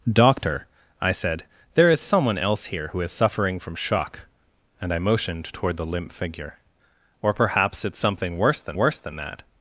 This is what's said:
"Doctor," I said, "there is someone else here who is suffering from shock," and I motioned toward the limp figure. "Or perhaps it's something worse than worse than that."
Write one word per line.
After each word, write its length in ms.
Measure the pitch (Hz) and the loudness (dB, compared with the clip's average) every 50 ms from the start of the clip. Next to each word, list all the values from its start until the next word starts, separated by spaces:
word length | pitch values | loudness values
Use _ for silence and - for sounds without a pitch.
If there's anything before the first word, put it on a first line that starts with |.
| _ 120 | _ 2
"Doctor," 540 | 104 113 117 131 135 - - 87 71 65 - _ _ _ _ _ _ _ | 6 6 6 6 6 4 -2 -4 -4 -6 -10 _ _ _ _ _ _ _
I 120 | 90 92 | -2 -2
said, 340 | 95 - - 87 80 82 - _ _ _ _ _ _ | 0 0 -2 -4 -4 -4 -8 _ _ _ _ _ _
"there 160 | - 170 170 | 4 6 6
is 100 | 160 - | 6 2
someone 380 | - - 208 190 147 120 101 87 | 2 2 2 2 4 2 0 2
else 340 | 82 101 107 - - - | 0 0 0 0 -2 -6
here 160 | - 82 76 78 | -6 -8 -8 -6
who 140 | - 92 | -4 -4
is 100 | 87 85 | -2 -2
suffering 480 | - - 113 104 - - 101 95 92 90 | 0 2 2 2 2 0 -2 -2 -2 -4
from 160 | - 95 82 | -8 -10 -10
shock," 460 | - - - 110 90 73 - - - - _ _ _ _ _ _ _ _ _ _ _ | -8 -4 -2 -2 -2 -2 -4 -10 -20 -20 _ _ _ _ _ _ _ _ _ _ _
and 140 | 92 90 85 | -4 -4 -2
I 40 | 85 | 0
motioned 540 | 90 101 113 110 - - 82 82 78 - | 2 0 0 0 -2 -6 -8 -8 -10 -12
toward 240 | - - - 87 85 | -10 -4 -4 -4 -2
the 80 | 82 82 | -4 -6
limp 300 | 80 85 87 85 - - | -4 -4 -6 -6 -8 -8
figure. 440 | - 92 85 82 - 73 71 - _ _ _ _ _ _ _ _ _ _ _ _ _ | -8 -8 -8 -6 -10 -12 -14 -14 _ _ _ _ _ _ _ _ _ _ _ _ _
"Or 140 | - 104 104 | 0 0 2
perhaps 500 | - 120 101 - 104 95 101 - - - | 2 0 2 4 2 2 2 0 -2 -4
it's 160 | 101 - - | -4 -2 0
something 380 | - 107 98 - 95 90 85 85 | 0 0 0 0 -6 -6 -2 2
worse 240 | 101 131 151 - | 2 2 2 0
than 160 | - - 76 | -8 -8 -2
worse 240 | 87 110 147 - - | 0 0 0 0 -4
than 160 | - - 76 | -12 -12 -10
that." 260 | 78 73 73 - - - _ _ _ | -8 -10 -10 -12 -14 -20 _ _ _